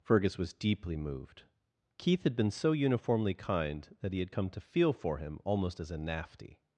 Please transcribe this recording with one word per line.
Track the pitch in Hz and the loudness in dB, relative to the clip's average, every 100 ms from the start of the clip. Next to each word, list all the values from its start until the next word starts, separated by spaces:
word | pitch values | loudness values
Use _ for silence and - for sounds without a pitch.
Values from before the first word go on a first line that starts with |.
Fergus | - 110 95 - | 6 4 4 -2
was | 85 | -6
deeply | - 107 107 85 78 | -2 -2 0 -2 -4
moved. | 73 67 - - - _ _ _ _ - | -4 -6 -12 -20 -20 _ _ _ _ -4
Keith | - 180 | 0 2
had | 156 | 2
been | 117 107 | 2 0
so | - 160 | 2 0
uniformly | 156 139 123 - 113 104 | 2 2 2 2 2 2
kind | 92 - 92 76 76 - - | -2 -2 0 0 -4 -10 -8
that | 98 | -4
he | 92 | -2
had | 92 | -2
come | - 95 | -2 -4
to | 98 | -6
feel | - 170 170 | -4 2 2
for | 131 85 73 | 2 -2 -4
him | 76 76 | -6 -6
almost | - 101 90 - | 0 0 0 -4
as | 82 | -8
a | 80 | -6
nafty. | 80 80 80 - - - _ | -4 -4 -6 -14 -20 -20 _